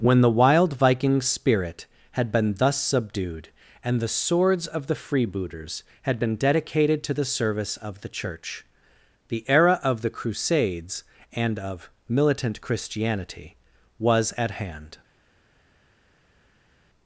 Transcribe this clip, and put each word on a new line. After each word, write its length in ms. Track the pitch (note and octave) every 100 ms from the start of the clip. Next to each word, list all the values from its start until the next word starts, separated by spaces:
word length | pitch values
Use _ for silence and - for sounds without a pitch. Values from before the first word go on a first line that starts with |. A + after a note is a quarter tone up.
When 200 | A#2+ B2+
the 100 | B2
wild 420 | A2+ C3 D#3 F3
Viking 480 | C3+ C3 C3 C3+ C3+
spirit 640 | B2+ - - G#2+ F2 - - _ _
had 180 | - A#2
been 240 | A2+ G#2+
thus 200 | F#2 C3
subdued, 760 | C#3+ - C3 A2 G2+ F2+ D#2+ - _ - -
and 160 | B2 B2
the 80 | A2+
swords 580 | - - F3 F#3 F#3
of 220 | D#3+ D#3+ C#3
the 80 |
freebooters 880 | D3+ - C#3 A2+ F#2+ F2 D#2+ D#2+ - _ _
had 160 | - A#2
been 200 | A2+ A2
dedicated 680 | C3+ D#3 D#3 D#3 D3+ D3+
to 100 | -
the 120 | C#3
service 520 | C3+ - A2 G#2+ G2+ -
of 240 | G#2+ G2
the 80 | -
Church, 560 | - G2 D#2+ - - - _ _ _ _ _ _
the 180 | A2+ -
era 320 | C#3+ F3 F3+
of 180 | C3+ A#2
the 80 | A2+
Crusades 920 | - A#2+ G2+ - D#3+ G#2+ E2+ E2+ - _ _ -
and 260 | - A#2 G#2
of" 320 | G2 F#2 - _ -
militant 520 | B2 D3 C3+ A#2+ G#2
Christianity" 960 | - A2+ - G#2+ A2 G#2 F2+ - F2 _ _ _ _ _
was 340 | A2+ A2+ A2+ -
at 120 | A2+
hand. 480 | - G2 D#2 D2+ - _ _ _ _ _ _ _ _ _ _ _ _ _ _ _ _ _ _ _ _